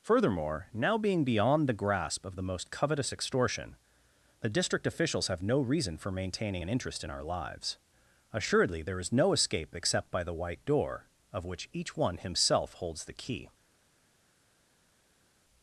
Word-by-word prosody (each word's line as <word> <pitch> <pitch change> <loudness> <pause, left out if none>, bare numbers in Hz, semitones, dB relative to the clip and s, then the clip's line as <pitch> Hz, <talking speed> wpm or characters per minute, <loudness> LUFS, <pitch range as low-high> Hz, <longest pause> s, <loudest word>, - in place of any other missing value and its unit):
Furthermore, 90 - +2
now 160 - +3
being 195 -8 +2
beyond 130 +6 +4
the 125 - +3
grasp 100 -3 0
of 95 0 -10
the 95 - -5
most 90 -2 -5
covetous 145 -1 0
extortion, 125 -5 -1 0.6
the 115 - -2
district 185 - +1
officials 165 -3 +1
have 95 -1 -3
no 125 +8 +3
reason 140 - +1
for 100 - -6
maintaining 95 0 -4
an 85 - -6
interest 130 0 -2
in - - -8
our 70 +1 -8
lives. 90 +2 -5 0.6
Assuredly 80 -2 +3
there 90 +2 -5
is 90 -2 -4
no - - +6
escape - - +3
except - - +1
by 90 - -1
the 85 - -5
White 85 +1 -6
Door - - 0 0.2
of 90 - -6
which 90 -1 -8
each 170 0 -7
one - - 0
himself - - +3
holds 85 -3 -7
the - - -13
key." - - -8
100 Hz, 160 wpm, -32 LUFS, 90-140 Hz, 0.6 s, no